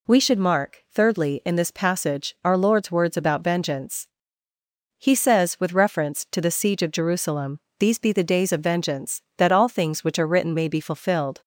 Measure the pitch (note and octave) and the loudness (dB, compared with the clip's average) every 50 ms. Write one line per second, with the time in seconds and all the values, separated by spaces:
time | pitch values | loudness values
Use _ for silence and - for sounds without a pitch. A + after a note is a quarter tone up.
0 | _ - A#3 C4+ - - B3 G3 F#3 F3+ E3+ C#3+ C#3 - - _ _ _ _ - | _ 4 4 4 6 4 2 2 2 2 2 0 -2 -6 -12 _ _ _ _ 2
1 | G#3+ A3+ A3 F#3+ D#3 C#3+ C#3+ - _ F3 F3 E3+ E3+ - _ - G3 F3+ F#3 - | 2 2 2 2 -2 -2 -2 -2 _ -2 0 0 0 -2 _ -2 0 0 0 0
2 | - D#3+ C#3+ C#3 - - - _ - F#3 F#3 F#3 F#3 G3+ A3 G#3+ G3 - F3 E3+ | -2 -2 -2 -2 -6 -10 -12 _ 0 0 2 2 4 4 2 2 0 -2 0 0
3 | E3+ E3+ - E3+ D3 D#3 D3+ C#3+ E3+ F3 F3 F3+ F3 - D3 C3+ C3+ - - - | 0 0 -2 -2 0 0 -2 0 -2 -2 -2 -2 -2 -4 -4 -6 -6 -10 -10 -12
4 | - _ _ _ _ _ _ _ _ _ _ _ _ _ _ _ _ _ _ _ | -12 _ _ _ _ _ _ _ _ _ _ _ _ _ _ _ _ _ _ _
5 | - C4+ C4+ - - C4+ A3+ - F3+ E3+ - _ F#3 F3 F3 F#3+ G3 G#3 - - | 2 2 2 4 4 4 4 4 2 0 -2 _ -4 0 2 2 2 2 2 -2
6 | D3+ D3 D3 - - _ - F#3 D#3+ E3+ - - - G#3 G3+ - F3 D#3+ - F3 | -4 -4 -4 -8 -10 _ -6 -2 -2 -2 -2 0 0 -2 0 0 -2 -4 -2 -2
7 | D#3+ E3+ F3 F3+ - - D3+ D3 C#3 C3+ C#3+ D3 _ _ _ _ G3+ G#3+ A3+ - | -2 -2 -2 -2 -2 -4 -4 -4 -4 -6 -8 -10 _ _ _ _ 0 0 0 0
8 | - A3 G#3 G3 F3 E3 F#3 F3+ F#3+ F#3 F3 D3+ D#3 F3 E3+ F3 E3 - C#3+ C3+ | 0 0 0 0 0 0 0 0 0 0 -2 -2 -2 -2 -2 -2 -2 -4 -6 -6
9 | - - - - _ _ _ - F3+ F3 F#3 F#3+ A3+ B3 - - F3 D#3 D#3 - | -8 -10 -12 -12 _ _ _ 0 2 4 4 4 2 2 0 -2 -2 -2 -4 -4
10 | - - - - E3 D#3 F3 F3+ - E3+ D#3+ E3 D#3+ D#3 D#3+ D#3 - - D#3 - | -4 -4 -2 -2 -2 0 0 0 0 0 -2 -2 -2 -2 -4 -4 -4 -6 -10 -6
11 | - G3 F3+ E3 C#3+ C3+ C3 - _ | -2 -2 -2 -2 -2 -4 -8 -10 _